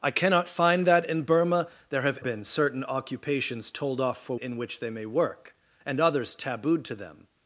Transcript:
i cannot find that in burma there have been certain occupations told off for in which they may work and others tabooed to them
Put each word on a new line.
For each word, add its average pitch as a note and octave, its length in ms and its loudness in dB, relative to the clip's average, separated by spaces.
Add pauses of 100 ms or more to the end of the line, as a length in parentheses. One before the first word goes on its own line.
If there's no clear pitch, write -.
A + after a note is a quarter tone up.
i C#3+ 80 2
cannot F3 380 4
find F3 380 4
that F3 200 6
in D#3+ 160 -2
burma E3+ 440 2 (220)
there C#3 120 0
have C3+ 180 0
been A2+ 240 -4
certain C3 400 0
occupations C3 880 -4
told C3+ 300 -4
off B2 160 0
for B2+ 200 -6
in A#2+ 240 -6
which A#2+ 220 -6
they A#2 100 -6
may A2+ 160 -8
work A#2 500 -2 (300)
and C3 140 -2
others C3 340 2
tabooed C3+ 520 -2
to B2 80 -6
them F2+ 340 -14 (180)